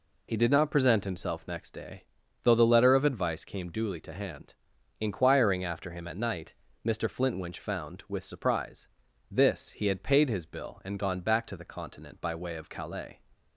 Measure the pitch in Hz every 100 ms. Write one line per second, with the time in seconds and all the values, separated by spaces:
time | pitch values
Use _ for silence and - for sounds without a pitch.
0 | _ _ - 107 117 143 151 147 131 110
1 | 98 90 92 82 - 85 - 76 76 98
2 | _ _ _ _ 120 117 117 117 127 135
3 | 147 113 85 80 - 98 90 104 113 85
4 | 82 85 98 73 - - _ _ _ _
5 | 107 - 131 139 110 92 90 85 90 85
6 | 85 85 117 90 78 _ _ _ 113 110
7 | 110 - 131 92 87 - - 95 76 92
8 | - 98 - 87 127 110 57 - - _
9 | _ _ _ 104 135 87 - - 104 95
10 | - 139 147 101 80 80 57 - - 101
11 | 98 92 90 113 - 87 85 - 80 -
12 | 76 - 85 82 87 80 78 - 78 92
13 | 58 - _ _ _